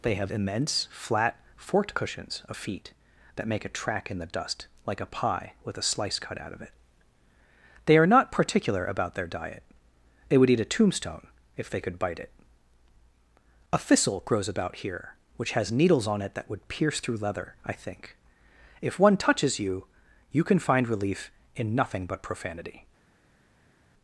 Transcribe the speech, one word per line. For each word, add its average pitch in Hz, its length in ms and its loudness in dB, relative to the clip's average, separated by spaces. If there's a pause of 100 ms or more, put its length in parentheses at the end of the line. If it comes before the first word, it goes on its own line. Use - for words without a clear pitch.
They 113 140 0
have 98 160 -4
immense, 107 640 -2
flat, - 480 0 (180)
forked - 360 -2
cushions - 560 -8
of 113 80 -10
feet, - 380 -10 (440)
that 110 120 -6
make 107 180 -2
a - 80 -8
track - 360 -4
in 98 60 -6
the 85 80 -6
dust - 420 -8 (200)
like 104 140 -6
a 98 60 -6
pie - 460 -4 (100)
with 104 140 -10
a - 60 -8
slice - 360 -4
cut - 220 -10
out 85 140 -14
of - 80 -16
it. - 80 -18 (1120)
They 156 140 8
are 160 80 8
not 240 260 6
particular 101 540 0
about 95 280 -4
their 90 120 -4
diet. 82 360 -10 (680)
They 139 80 6
would 131 100 8
eat 117 120 6
a 104 40 0
tombstone - 600 0 (300)
if - 120 -10
they 95 120 -4
could 87 180 -6
bite 90 220 -2
it. - 100 -14 (1400)
A - 60 2
thistle 117 460 2
grows 101 240 0
about 92 280 -4
here - 400 -10 (200)
which - 160 -6
has 107 200 0
needles 139 340 4
on 104 160 -2
it 98 140 -6
that - 120 -8
would 104 200 -8
pierce - 320 0
through 120 160 -4
leather, 101 400 -4 (100)
I 110 60 -4
think; - 440 -12 (640)
if - 200 -4
one 202 160 8
touches - 420 2
you, 95 300 -2 (420)
you 160 140 2
can 185 160 4
find 127 280 2
relief 101 440 -2 (240)
in 110 180 -2
nothing 117 320 0
but 95 160 -8
profanity. - 640 -10 (1160)